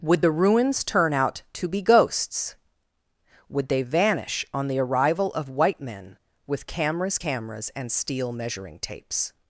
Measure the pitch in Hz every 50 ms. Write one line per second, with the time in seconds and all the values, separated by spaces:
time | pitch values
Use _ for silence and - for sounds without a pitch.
0 | 165 156 170 160 170 165 156 160 185 202 214 233 247 269 262 - - - - 202
1 | 165 160 147 135 131 - - - - _ - - - 170 175 208 185 214 233 226
2 | 151 - - - - - - - - - - _ _ _ _ _ _ _ _ _
3 | _ _ _ _ _ _ _ _ _ _ 131 139 135 135 139 131 131 123 147 165
4 | 202 220 196 131 95 - - - - _ - 139 139 139 131 135 131 123 131 127
5 | 135 151 165 175 196 190 - 143 143 135 131 131 156 190 - - 143 127 107 98
6 | 92 95 92 _ _ _ _ _ _ - 143 131 - - - 175 151 151 160 170
7 | 180 196 190 - - 165 135 120 110 110 110 110 110 - - 139 127 117 - -
8 | - - 139 127 127 123 120 117 117 120 - 98 95 87 76 - - - 98 -
9 | _ _ - - - - _ _ _